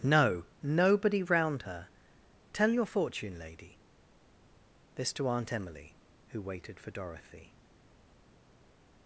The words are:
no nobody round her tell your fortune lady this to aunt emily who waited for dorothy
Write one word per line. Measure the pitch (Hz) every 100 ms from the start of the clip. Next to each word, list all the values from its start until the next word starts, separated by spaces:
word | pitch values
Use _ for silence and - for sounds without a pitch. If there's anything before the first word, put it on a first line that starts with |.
no | 135 151 123 87 - -
nobody | 143 156 185 202 208 208
round | 175 170 160 139
her | 98 87 85 - - - - - _
tell | - 220
your | 233
fortune | 214 208 143 - 101 87
lady | 80 82 87 - - - - - - - - - - - -
this | - 123
to | - 135
aunt | 120 113
emily | 117 90 76 78 - - _ -
who | 117
waited | 95 92 - 95
for | -
dorothy | 98 92 80 - 85 82 - - - - - - - - - - - - _ - -